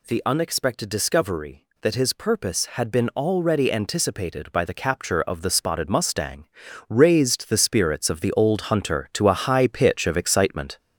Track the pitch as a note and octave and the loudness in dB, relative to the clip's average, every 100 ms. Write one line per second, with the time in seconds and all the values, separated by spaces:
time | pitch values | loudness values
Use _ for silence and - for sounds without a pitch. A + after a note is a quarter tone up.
0 | - A#2 - D3 E3 - C3 - G#2 G#2 | -4 -4 0 -2 -2 -2 -2 -4 -6 -4
1 | - E3+ G2+ E2 D2 C#2 _ _ A2 A#2+ | 0 0 0 -6 -8 -16 _ _ -2 0
2 | C3 - G#3+ A#3 F#2+ - - - A#2 B2 | -2 -2 -2 -2 -2 -4 -6 -4 -2 0
3 | A#2 - D3+ F#3 E3+ D#3 C3 A2 G2+ E3+ | 0 -2 -2 0 2 2 2 0 -2 -2
4 | - - E2+ - - F2 E2+ - C3 C3 | -4 -4 -8 -8 -4 -2 -2 -4 -4 -4
5 | - F2 - F2 F2+ - F#2 E2 D#2+ B2+ | -2 -2 -2 -4 -2 -2 -2 -4 0 0
6 | - - C#2+ C#2 - - - - - A2 | 0 -4 -6 -10 -20 -20 -20 -20 -4 6
7 | E3 E3 B2+ - - G#2+ - A2+ E2 D2+ | 8 8 4 -2 0 0 2 2 2 0
8 | - E2 G2 - A2 G#2+ - G#2+ - D2 | -4 -2 0 2 2 2 0 -2 0 -4
9 | - - G2+ F2+ - C3 B2+ - B2+ - | -4 2 2 2 0 2 2 4 2 2
10 | F#2 D#2+ - G2 G2 D#2+ C#2+ - _ | -2 -2 0 2 2 -2 -10 -14 _